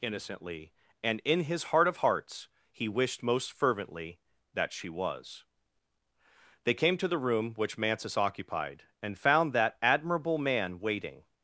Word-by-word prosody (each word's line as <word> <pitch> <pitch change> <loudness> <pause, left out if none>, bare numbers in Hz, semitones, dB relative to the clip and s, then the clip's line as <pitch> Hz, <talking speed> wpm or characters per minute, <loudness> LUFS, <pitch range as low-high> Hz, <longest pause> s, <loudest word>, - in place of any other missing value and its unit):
innocently, 90 -8 -7 0.3
and 110 -1 0
in 160 +4 +4
his 170 0 -3
heart 165 +3 +6
of 180 - 0
hearts - - 0 0.2
he 110 - -4
wished 125 +4 -1
most 120 +1 0
fervently 85 +1 -2 0.3
that - - -1
she - - -8
was. 90 +3 -6 1.2
They 120 - +4
came 165 +7 +3
to 185 - 0
the 175 -1 0
room 115 -4 0
which 110 -1 -3
Mansus 110 0 -1
occupied 100 -1 -3 0.2
and 105 -2 -7
found 155 +2 +5
that 115 -2 +3
admirable 165 -1 +3
man 115 -11 0
waiting. 105 -1 -4
115 Hz, 145 wpm, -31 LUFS, 100-155 Hz, 1.2 s, heart